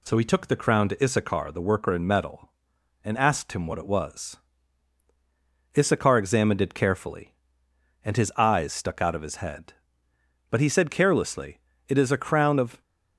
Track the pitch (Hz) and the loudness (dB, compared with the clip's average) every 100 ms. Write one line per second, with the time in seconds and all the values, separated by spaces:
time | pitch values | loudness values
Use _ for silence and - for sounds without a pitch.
0 | - 113 110 185 - - - 107 104 95 | 0 0 2 0 0 -2 2 2 2 0
1 | 131 - - 82 71 82 87 104 - 87 | 0 0 -2 -6 -6 -6 -2 0 0 -2
2 | 87 101 78 - - _ _ _ _ _ | 2 0 0 -14 -20 _ _ _ _ _
3 | 104 113 139 143 - 98 82 80 - 98 | -8 0 0 0 -6 -8 -6 -8 -2 -2
4 | 73 - - - _ _ _ _ _ _ | -2 -10 -16 -16 _ _ _ _ _ _
5 | _ _ _ _ _ _ _ 147 143 147 | _ _ _ _ _ _ _ -2 2 2
6 | 139 123 92 117 107 98 95 - 101 92 | 4 4 2 2 2 2 -2 0 0 0
7 | - 80 - _ _ _ _ _ _ _ | -6 -14 -20 _ _ _ _ _ _ _
8 | 110 107 104 - 110 98 71 - 92 - | -4 0 0 2 2 2 -2 -6 -8 -2
9 | 87 80 76 - 85 73 - _ _ _ | -2 -2 -10 -10 -10 -10 -18 _ _ _
10 | _ _ _ _ _ 117 147 190 165 - | _ _ _ _ _ 0 2 2 0 2
11 | 190 143 76 - 69 - _ _ - 135 | 2 2 0 -8 -14 -18 _ _ -2 2
12 | 127 139 - 156 147 143 120 - _ _ | 2 0 0 2 2 2 -2 -8 _ _
13 | _ | _